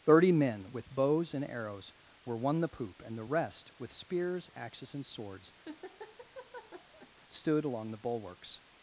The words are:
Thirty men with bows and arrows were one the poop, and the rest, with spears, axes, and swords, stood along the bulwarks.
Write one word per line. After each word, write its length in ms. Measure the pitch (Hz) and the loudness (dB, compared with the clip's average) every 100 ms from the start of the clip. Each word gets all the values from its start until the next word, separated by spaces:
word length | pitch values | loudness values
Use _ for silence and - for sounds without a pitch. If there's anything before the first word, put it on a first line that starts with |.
Thirty 280 | - 160 185 | 10 10 10
men 420 | 165 139 107 92 | 8 4 0 -6
with 180 | 120 - | -10 -6
bows 440 | - 135 156 170 | 2 4 2 0
and 100 | 135 | -6
arrows 480 | 143 123 107 101 - - - - | -6 -6 -6 -8 -14 -18 -20 -14
were 140 | - 117 | -6 -2
one 240 | 123 160 | 0 2
the 80 | 165 | 0
poop, 340 | - 110 - | -4 -10 -10
and 140 | 113 113 | -12 -10
the 80 | |
rest, 480 | 110 156 120 - - - | -2 -2 -2 -8 -16 -14
with 140 | 120 | -12
spears, 580 | - - 175 180 180 - | -12 -4 -2 -2 -4 -8
axes, 380 | 127 117 - 135 | -12 -12 -12 -10
and 140 | 143 135 | -10 -10
swords, 460 | - 104 95 - - - 302 370 - 427 - 494 539 - 494 440 359 - - - - - | -10 -10 -12 -16 -18 -16 -14 -16 -16 -18 -16 -18 -18 -16 -18 -16 -20 -20 -20 -20 -20 -14
stood 360 | - 165 151 | -6 0 0
along 260 | 151 120 110 | 0 -4 -6
the 80 | 110 | -6
bulwarks. 640 | 120 117 98 92 - - - - | -4 -4 -6 -14 -16 -16 -18 -20